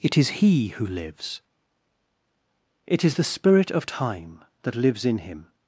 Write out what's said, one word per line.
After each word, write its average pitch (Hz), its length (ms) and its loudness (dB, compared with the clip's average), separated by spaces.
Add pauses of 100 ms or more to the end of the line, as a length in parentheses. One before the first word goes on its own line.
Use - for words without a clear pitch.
It - 160 2
is 143 120 4 (120)
he 156 280 4
who - 160 -6
lives, 87 560 -10 (1500)
it 175 180 0
is 151 100 2
the 175 80 0
spirit 190 480 2
of - 160 -4
time 85 600 -8 (180)
that 120 120 -4
lives 120 300 2
in 113 140 2
him. 85 300 -14 (180)